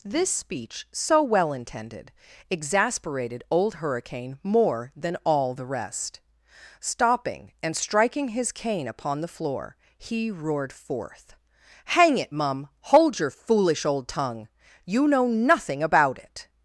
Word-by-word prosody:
This 320 - 0
speech, 430 - -5
so 310 -2 +4
well 195 - +2
intended, 115 -3 -12 0.4
exasperated 155 - -1
Old 190 +7 +2
Hurricane 130 -3 -7
more 195 - +1
than 170 +4 -5
all 140 -5 +1
the 130 0 -10
rest; 135 -1 -6 0.6
stopping 240 +1 0
and 160 -1 -3
striking 245 +6 +2
his 245 +1 -2
cane 200 - -4
upon 140 +6 -5
the 170 - -5
floor, 155 -5 -7 0.2
he 225 -1 -4
roared 150 -6 -4
forth: - - -10 0.6
"Hang 325 -8 +8
it, 145 - -4
mum! 140 -1 -3
hold 295 +1 +6
your 150 -6 -1
foolish 180 - +1
old 140 -3 -1
tongue! 115 -6 -5 0.3
You 250 +11 +2
know 260 -4 +4
nothing 225 - +3
about 150 -4 +5
it! - - -16
160 Hz, 135 wpm, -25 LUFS, 135-230 Hz, 0.6 s, Hang